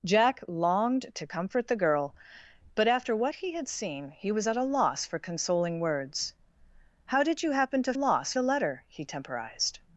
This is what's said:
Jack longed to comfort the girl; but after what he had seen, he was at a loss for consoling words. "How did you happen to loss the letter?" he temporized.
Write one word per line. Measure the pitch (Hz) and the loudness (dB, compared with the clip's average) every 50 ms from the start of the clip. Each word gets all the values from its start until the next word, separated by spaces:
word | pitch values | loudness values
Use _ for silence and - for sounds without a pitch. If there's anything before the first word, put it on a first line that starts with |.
| - | 0
Jack | 170 196 214 226 254 262 - - | 4 4 6 6 4 2 -2 -10
longed | - 175 165 170 170 180 202 220 240 254 262 - - - | -8 -2 0 2 2 2 2 2 2 0 -2 -2 -6 -10
to | - 160 | -10 -10
comfort | - - 165 180 196 - 247 240 | -6 -4 -4 -4 0 -2 -2 0
the | - 240 | 0 0
girl; | 214 180 160 147 147 143 143 - - - - - - - - - - - - - | 2 4 4 4 2 0 -4 -8 -16 -20 -20 -20 -20 -20 -20 -20 -20 -20 -4 0
but | - 214 | 4 4
after | 226 240 254 - - 226 | 4 4 2 2 -2 0
what | 214 233 277 311 | 0 0 -2 -2
he | - 381 370 | -4 -8 -6
had | 330 339 285 | -4 -6 -6
seen, | - - - 220 175 143 139 143 139 | -6 -6 -6 -6 -6 -6 -6 -8 -10
he | 147 - - 196 | -12 -6 -4 -2
was | 214 214 202 | 0 0 0
at | 220 226 | 0 0
a | 240 262 | 0 0
loss | 269 277 269 214 135 131 - - | 0 2 2 2 2 2 -2 -6
for | - - 160 | -4 -6 -6
consoling | - - 170 160 - - 180 175 175 170 170 165 | -6 -6 -6 -4 0 2 2 2 2 0 0 0
words. | 170 165 151 139 135 139 - - - - - _ - _ _ _ - - - - - - _ _ _ | 0 0 0 -2 -2 -4 -6 -6 -6 -6 -8 _ -20 _ _ _ -20 -20 -20 -20 -20 -20 _ _ _
"How | - 247 277 | 0 2 2
did | 285 311 330 - - | 2 2 0 0 0
you | 320 | 0
happen | 269 269 269 262 - 262 247 | 2 2 0 2 2 0 0
to | 269 | 0
loss | 247 269 277 262 180 123 143 - - | 0 0 2 2 2 2 0 -2 -2
the | 262 254 | 0 0
letter?" | 254 269 285 220 151 131 127 _ | 2 2 2 0 -2 -4 -6 _
he | _ - - 151 | _ -12 -12 -10
temporized. | - - 143 135 - 131 120 113 110 - - - - - - _ _ - | -8 -8 -10 -8 -6 -8 -8 -8 -10 -4 -4 -4 -4 -4 -8 _ _ -20